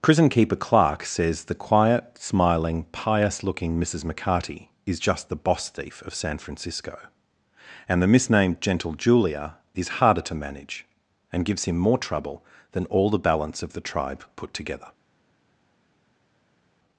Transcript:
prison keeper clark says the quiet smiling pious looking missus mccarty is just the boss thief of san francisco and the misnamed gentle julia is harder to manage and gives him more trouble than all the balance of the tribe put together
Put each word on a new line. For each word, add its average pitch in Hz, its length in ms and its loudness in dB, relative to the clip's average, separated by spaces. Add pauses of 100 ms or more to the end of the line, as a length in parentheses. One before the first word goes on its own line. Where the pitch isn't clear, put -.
prison 156 280 6
keeper 110 260 2
clark 82 500 2
says 82 380 -2
the - 100 -8
quiet 110 640 2
smiling 82 760 0
pious 104 520 -2
looking 85 340 -4
missus 85 260 -4
mccarty 82 680 -4 (140)
is 90 160 -4
just - 300 -2
the 90 60 -6
boss - 340 -2
thief 73 380 -12
of - 80 -14
san 76 240 -6
francisco - 580 -12 (920)
and 90 140 2
the 90 60 4
misnamed 104 540 4
gentle 85 340 -2
julia 78 640 2 (180)
is - 240 -6
harder 107 220 4
to - 120 -10
manage 71 540 -10 (460)
and 90 100 0
gives 95 220 -2
him 87 120 -2
more 110 200 2
trouble 71 480 -8 (260)
than 92 140 -4
all 98 240 2
the 104 100 0
balance 78 420 0
of 85 120 -10
the - 80 -10
tribe 69 420 -6 (140)
put - 160 -14
together 73 340 -10 (2000)